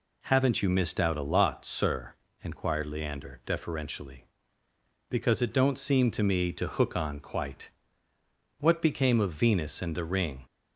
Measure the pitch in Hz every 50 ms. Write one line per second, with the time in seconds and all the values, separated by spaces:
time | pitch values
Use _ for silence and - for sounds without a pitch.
0 | _ _ _ _ _ - 135 135 123 131 113 - - 92 92 92 90 - - -
1 | 87 82 78 73 71 73 82 98 98 76 69 - - - - - 104 85 71 64
2 | 60 57 - _ _ _ _ _ - 85 76 - - 85 78 78 76 73 76 78
3 | 76 76 73 71 71 71 67 - _ - 90 82 - 87 82 78 76 76 - -
4 | - 67 67 67 - _ _ _ _ _ _ _ _ _ _ _ _ _ _ _
5 | _ _ 123 117 - 127 113 - 123 107 - 131 131 139 135 - - - 143 131
6 | 127 117 - - 104 98 95 90 90 87 82 - 90 80 - - 127 - - 87
7 | 78 76 73 73 - - - 92 73 69 67 - - - _ _ _ _ _ _
8 | _ _ _ _ _ _ _ _ _ _ _ _ 143 160 170 165 - 156 - -
9 | 135 127 123 113 104 92 78 76 120 117 107 87 78 - - - 92 85 78 87
10 | 85 82 92 95 90 76 67 65 65 _ _ _ _ _ _